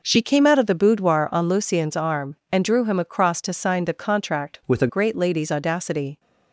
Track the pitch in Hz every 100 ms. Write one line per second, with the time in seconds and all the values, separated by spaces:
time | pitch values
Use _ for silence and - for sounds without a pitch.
0 | - 240 - 285 285 285 220 170 202 220
1 | 180 156 151 170 170 190 - 175 156 156
2 | 160 151 139 - _ 190 190 233 220 185
3 | 170 - 180 170 - 175 196 180 170 165
4 | - 208 - 151 143 - - 123 127 190
5 | 220 175 175 160 151 151 160 170 - 147
6 | 139 143 _ _ _